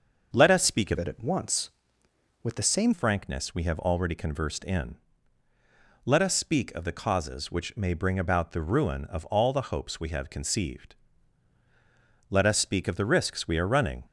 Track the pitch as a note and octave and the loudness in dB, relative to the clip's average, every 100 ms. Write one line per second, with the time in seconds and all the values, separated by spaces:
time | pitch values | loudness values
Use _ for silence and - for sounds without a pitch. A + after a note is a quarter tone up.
0 | _ _ _ A2 E3 F#3 - - G#2 F2 | _ _ _ 6 8 8 4 0 0 -2
1 | D#2 - A2+ A#2+ - - - _ _ _ | -2 -6 -4 -4 -2 -4 -6 _ _ _
2 | _ _ _ _ A#2+ - - - A#3+ - | _ _ _ _ -6 -2 0 2 2 4
3 | A#2 G2+ - C2+ - F2 E2+ D#2+ F2+ F2 | 2 2 -2 -6 -4 -2 -2 0 0 0
4 | F2+ E2 D#2+ D2 D2+ - - F#2 A#1+ - | 0 -2 -4 -2 -4 -4 -4 -4 -4 -12
5 | _ _ _ _ _ _ _ _ _ _ | _ _ _ _ _ _ _ _ _ _
6 | - D3 F#3+ - - D3+ - - F2 - | 0 2 2 -2 0 -2 -2 -6 -6 -4
7 | A2+ F#2 D2 C2 - F2 - - F#2 E2+ | -2 -2 -2 -10 -6 -6 -6 -4 -2 0
8 | F#2+ F#2+ F#2 F2 E2+ F2 D#2+ B2+ A2+ C#2 | 0 0 2 0 0 -4 0 0 0 -4
9 | C#2 F#2+ - G#2 B2 C#3 - D2 - - | -6 -8 -2 2 2 0 -4 -6 -6 -8
10 | D#2+ D2+ C#2 C#2+ C#2+ - D#2+ B1 - - | -6 -6 -6 -8 -4 -2 -2 -6 -18 -20
11 | _ _ _ _ _ _ _ _ _ _ | _ _ _ _ _ _ _ _ _ _
12 | _ _ _ F#2+ G2 G#2 - G2 F#2+ F2 | _ _ _ 4 4 2 0 0 -2 -2
13 | G2+ E3 - - - D#2+ F#2 C3+ F#2+ A#1+ | 2 2 0 -6 -2 0 2 2 0 -6
14 | B1 | -12